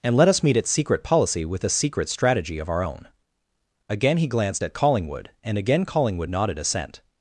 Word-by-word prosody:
And 120 Hz, 0 st, +1 dB
let 155 Hz, +6 st, +7 dB
us 195 Hz, 0 st, +5 dB
meet 140 Hz, -6 st, +3 dB
its -, -, 0 dB
secret 155 Hz, -2 st, +1 dB
policy 155 Hz, -, +2 dB
with 90 Hz, +3 st, -7 dB
a -, -, 0 dB
secret 150 Hz, -1 st, 0 dB
strategy 110 Hz, -11 st, 0 dB
of 80 Hz, +1 st, -8 dB
our 85 Hz, +2 st, -1 dB
own!" 80 Hz, -9 st, -8 dB, 0.8 s
Again 130 Hz, +9 st, +1 dB
he 165 Hz, -1 st, +1 dB
glanced 115 Hz, -7 st, -2 dB
at -, -, -4 dB
Collingwood, 120 Hz, -, -1 dB
and 105 Hz, -2 st, -4 dB
again 135 Hz, -, +1 dB
Collingwood 100 Hz, -, -2 dB
nodded 95 Hz, -3 st, -2 dB
assent. 75 Hz, -, -3 dB
110 Hz, 200 wpm, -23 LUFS, 90-145 Hz, 0.8 s, let